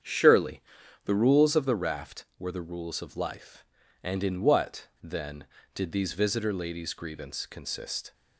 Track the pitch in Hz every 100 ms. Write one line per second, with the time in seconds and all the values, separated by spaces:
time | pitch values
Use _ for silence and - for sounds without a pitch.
0 | - - 160 113 76 - _ - - -
1 | - 101 120 143 151 151 135 107 85 73
2 | 73 - - _ 92 90 82 87 85 -
3 | 78 87 85 - - - _ _ _ _
4 | 90 95 98 92 117 120 - - - _
5 | 82 95 73 73 - - _ - 90 98
6 | 92 92 104 113 107 98 85 85 82 -
7 | 82 76 71 - - - 73 - 53 -
8 | - _ _